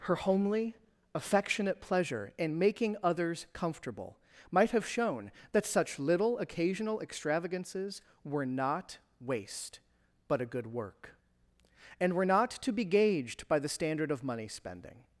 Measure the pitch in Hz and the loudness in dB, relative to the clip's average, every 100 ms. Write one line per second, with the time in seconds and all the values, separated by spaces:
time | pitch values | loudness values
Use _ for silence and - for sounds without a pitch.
0 | - 170 - 190 202 220 226 - _ _ | 0 0 2 2 2 0 -2 -6 _ _
1 | _ - - 202 196 - 196 185 - 180 | _ -8 0 0 2 0 0 -2 0 0
2 | 175 120 101 - 160 160 196 202 220 208 | 2 -2 -6 -4 -2 4 2 4 -2 2
3 | 175 170 170 170 - - 170 156 - 98 | 0 2 -2 -4 -10 -6 -4 -4 -10 -10
4 | 92 - _ - - 180 226 233 - - | -12 -16 _ -20 0 4 4 4 0 -2
5 | 233 127 101 - - 214 - 196 151 - | -2 -2 -8 -16 0 0 2 0 0 -2
6 | 139 175 220 240 190 - 170 190 220 220 | 2 4 4 2 -4 0 0 2 -4 -4
7 | 151 - 151 156 175 180 180 190 196 196 | -6 -6 0 0 0 -6 -6 -6 -6 -8
8 | _ _ - 147 131 131 131 165 - - | _ _ -4 -2 -2 0 0 -2 -6 -20
9 | _ _ 123 120 98 - - - _ _ | _ _ -4 -4 -4 -12 -12 -16 _ _
10 | _ _ _ 143 120 127 113 117 101 - | _ _ _ -2 -2 -6 -6 -6 -8 -12
11 | - - _ _ _ _ _ _ - - | -20 -20 _ _ _ _ _ _ -20 -2
12 | 180 180 185 190 247 - - 220 190 202 | 0 2 4 4 4 -2 -2 -2 2 6
13 | 214 175 120 - - 151 139 - 160 156 | 6 4 -2 -10 0 2 2 -2 -2 0
14 | 151 143 135 117 107 - 92 90 - 107 | -2 -2 -2 -6 -8 -12 -12 -14 -16 -20
15 | _ _ | _ _